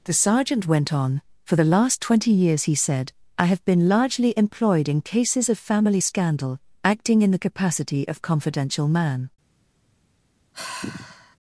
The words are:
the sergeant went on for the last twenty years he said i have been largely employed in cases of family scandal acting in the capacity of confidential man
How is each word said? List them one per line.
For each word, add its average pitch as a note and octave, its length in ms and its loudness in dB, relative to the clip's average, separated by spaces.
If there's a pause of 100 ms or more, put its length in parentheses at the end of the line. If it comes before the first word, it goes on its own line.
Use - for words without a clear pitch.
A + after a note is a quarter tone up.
the F3+ 80 -4
sergeant A3+ 540 0
went D3+ 240 2
on C3+ 300 -2 (220)
for - 120 0
the D#3+ 140 4
last A3 300 2
twenty A3+ 320 0
years F3 320 2
he D3+ 120 0
said C3+ 360 -2 (260)
i F3 100 2
have F#3 180 0
been F3 240 4
largely A#3+ 480 2
employed G#3 500 0
in D3 140 0
cases A#3+ 480 -2
of G#3+ 100 0
family G#3 400 0
scandal D3 640 -2 (260)
acting G#3+ 380 2
in G3 80 4
the F3+ 120 -2
capacity D#3+ 640 -4
of - 140 -8
confidential D3 680 -2
man D3 440 -2 (2250)